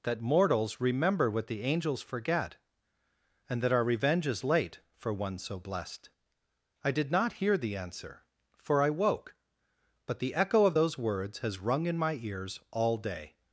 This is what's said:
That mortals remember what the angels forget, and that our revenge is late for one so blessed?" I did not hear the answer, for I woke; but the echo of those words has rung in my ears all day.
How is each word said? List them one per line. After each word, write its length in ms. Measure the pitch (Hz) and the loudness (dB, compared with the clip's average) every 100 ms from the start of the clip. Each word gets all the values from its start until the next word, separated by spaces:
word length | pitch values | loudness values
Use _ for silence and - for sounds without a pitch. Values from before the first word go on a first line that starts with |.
That 180 | - 117 | -2 -2
mortals 600 | 117 156 190 117 110 - | 2 4 6 4 2 0
remember 480 | 123 131 165 196 123 | 0 2 0 2 2
what 180 | 110 110 | 2 -2
the 140 | 110 | -4
angels 400 | 123 165 156 127 | 0 0 -2 -4
forget, 560 | - 123 113 165 101 - _ _ _ _ _ _ _ _ _ | -6 -6 -2 -2 -2 -10 _ _ _ _ _ _ _ _ _
and 120 | 120 | -2
that 120 | 123 | 2
our 100 | 123 | 2
revenge 420 | 117 117 139 170 | 2 2 2 2
is 180 | 151 110 | 0 -2
late 360 | 127 160 90 - _ | 0 0 0 -10 _
for 180 | _ 117 | _ -6
one 240 | 101 98 92 | -2 -4 -4
so 220 | - 98 | -8 -10
blessed?" 500 | 95 95 85 - - _ _ _ _ _ _ _ | -6 -8 -8 -14 -20 _ _ _ _ _ _ _
I 80 | 143 | -2
did 200 | 139 139 | -2 0
not 220 | 175 233 | 0 0
hear 240 | - 196 196 | -2 0 0
the 200 | 113 98 | 0 -4
answer, 460 | 90 - 78 67 _ _ _ | -6 -10 -14 -16 _ _ _
for 260 | _ - 143 | _ 0 2
I 80 | 147 | 2
woke; 460 | 151 208 - - _ _ _ _ _ _ _ | 2 0 0 -8 _ _ _ _ _ _ _
but 140 | - 123 | -8 -4
the 140 | 131 | -2
echo 320 | - 190 226 | 0 2 6
of 100 | 202 | 6
those 240 | 156 165 147 | 4 2 0
words 420 | 113 98 98 - | -2 -2 -4 -4
has 200 | 113 92 | -6 -2
rung 280 | 101 139 170 | -2 0 0
in 100 | 165 | 0
my 180 | 160 | -2
ears 460 | 151 113 98 95 - _ | -2 -6 -6 -8 -10 _
all 260 | 113 113 113 | 0 0 0
day. 380 | 107 85 76 _ _ | -4 -6 -10 _ _